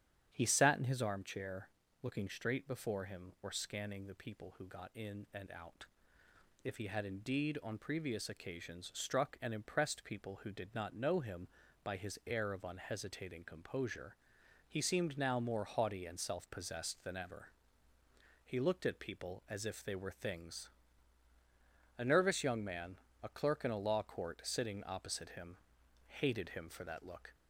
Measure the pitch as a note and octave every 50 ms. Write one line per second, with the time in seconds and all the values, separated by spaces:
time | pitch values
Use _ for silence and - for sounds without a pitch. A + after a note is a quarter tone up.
0 | _ _ _ _ _ _ - - A#2+ - - - C#3 C#3+ D3 - C3+ A#2+ C3+ A#2+
1 | A#2+ G#2 G2+ G2 F#2 - - G2+ F#2+ F#2+ F#2 F#2+ G#2+ - _ _ _ _ _ _
2 | - B2 - - G2+ F#2+ - - - A#2 B2+ C3 - - B2+ - - A#2+ G#2 G2
3 | F#2+ F#2+ G2+ F2+ F2+ F#2 - _ - F#2+ - - - - - G#2 G#2 G#2 G2+ G2
4 | G2 G2 F#2+ - - A2 G2+ - G#2 F#2 - - F#2+ F#2 F#2+ F#2 F2+ G2 _ A2+
5 | A2 G#2 G2+ G#2 G2 - - G2+ G2 F2+ F2+ F2 E2+ E2+ - _ - - _ _
6 | - _ - - - - - - - - - - _ C3 - - G#2+ G2 G2+ G#2+
7 | G2+ G2 F#2+ G2 A2 B2+ C3 C#3+ D3 D3+ D3+ - - A2 G#2+ G#2 - - D3 E3
8 | D#3 C3+ A2+ G#2 - - G#2 - - - E2+ E2+ - - E2+ F2+ F#2 - - -
9 | - - - C3 C#3+ - - - - A#2+ A2 G#2+ G#2+ - - D3+ D3+ - - -
10 | - - A2+ G2 - F#2+ G2 - - G#2+ G2 - F#2 G2 - A2+ G#2+ G2 - G#2+
11 | B2 D3+ F3+ F#3 C3 G#2+ F2+ E2+ F#2 - - - - - - _ _ G#2 G2+ F#2+
12 | F#2+ G2+ - - _ - A#2 A2+ G#2+ G2+ G2 F#2 F2+ F2+ F2 F#2 - - A2 G2+
13 | - G2 - - G2+ F2+ E2+ E2 F2 - - D#2 - - - C3+ C3 A#2+ - D#2+
14 | B1+ - - _ _ - - - - - - - - _ - D#3 - - F#3+ F3+
15 | F3 D#3+ C3+ C#3 C#3 C3 B2+ B2 A#2+ A#2+ A#2 G#2+ G2+ - - - A2+ G#2 G2+ F#2
16 | F2+ E2+ F2 F2+ - - F2+ F2 - _ - - F2+ - F2+ E2 D#2+ - - -
17 | - - F2+ F#2 F2+ F2 E2+ - - - - _ _ - _ _ - - - -
18 | - - - - - - - - _ - - B2+ C3 F3 F#3 - - B2 - -
19 | - - F#2+ - - F2+ F#2 - - - A2 G2+ G#2 G#2+ G2+ - - - G2 F#2
20 | F#2+ F#2+ - - - A2 F#2 E2+ E2 E2 - - - - - - - - _ -
21 | - - _ _ - - - - _ _ _ _ - - - - - - _ -
22 | A#2+ B2 D3 F3+ F#3 F#3+ F3+ - - C3+ A#2+ A2 G#2 G2 F2+ F2 E2+ F2+ F#2 -
23 | - - - _ - G#2+ _ - - C#3+ D3+ - - B2+ A2+ G#2 G2 G#2+ G#2+ G#2+
24 | G#2 - - - F#2 E2+ E2 - - - - - B2 A2 G2 G2+ - - F#2 F#2
25 | - G2 - - F2 - - - F2 F2 F2 - - - - _ - - - -
26 | - - - - - C#3 A#2 G#2+ F2 - - F#2 E2 D#2+ - - F2+ F2 D#2+ D#2
27 | - F2+ F2 - - - - _ _